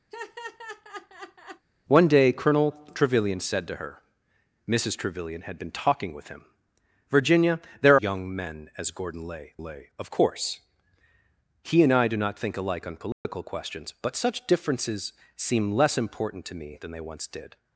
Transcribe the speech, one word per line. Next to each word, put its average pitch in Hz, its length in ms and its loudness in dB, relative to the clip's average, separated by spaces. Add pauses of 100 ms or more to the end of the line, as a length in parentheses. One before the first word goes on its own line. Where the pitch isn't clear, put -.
(1900)
One 160 220 8
day 135 240 6
Colonel 147 380 2 (220)
Trevilian 107 460 2
said 92 280 -4
to 85 100 -8
her 71 240 -14 (640)
(Missus 113 320 -2
Trevilian 85 460 -6
had 85 140 -10
been 82 140 -10
talking - 400 -2
with 73 160 -16
him): 73 160 -16 (640)
Virginia, 165 540 4 (180)
there 143 180 10
young 95 380 0
men 78 420 -8
as 82 140 -8
Gordon 82 340 -8
Lay 80 360 -12
Lay. 76 380 -14
Of - 100 -10
course, - 520 -2 (1000)
he 165 220 6
and 131 100 6
I 123 140 4
do 113 80 0
not 104 200 -2
think 104 200 -6
alike 92 320 -4
on 82 80 -10
political - 480 -10
questions, - 580 -12
but - 140 -6
such - 320 -4
differences 120 640 -2 (240)
seem 107 340 -2
less 139 260 2
important 104 500 -6
to 90 100 -12
me 76 240 -12
than 85 100 -12
they 82 100 -10
once 80 280 -12
did. - 260 -14 (220)